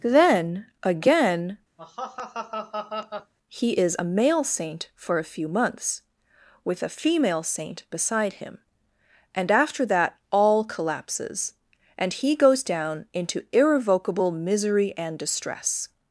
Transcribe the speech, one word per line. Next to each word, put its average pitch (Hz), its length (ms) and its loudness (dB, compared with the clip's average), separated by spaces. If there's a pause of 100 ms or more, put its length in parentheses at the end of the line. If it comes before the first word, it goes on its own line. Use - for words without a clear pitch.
Then, 220 640 4 (160)
again, 185 760 2 (1900)
he - 240 -2
is 175 260 0
a - 60 -4
male 240 400 2
saint - 520 -6
for 170 240 -2
a - 100 -6
few 156 180 -6
months, - 540 -2 (640)
with 180 180 -2
a 160 60 -6
female 254 540 0
saint - 460 -8
beside 214 440 -2
him; - 260 -16 (760)
and 185 160 -2
after 262 360 4
that 185 340 0 (120)
all 214 340 4
collapses, - 880 -6 (440)
and 185 140 -2
he 285 240 0
goes 269 260 4
down 156 520 -6
into 175 400 -4
irrevocable 202 800 2
misery 202 680 0
and 165 200 -8
distress. - 680 -6 (240)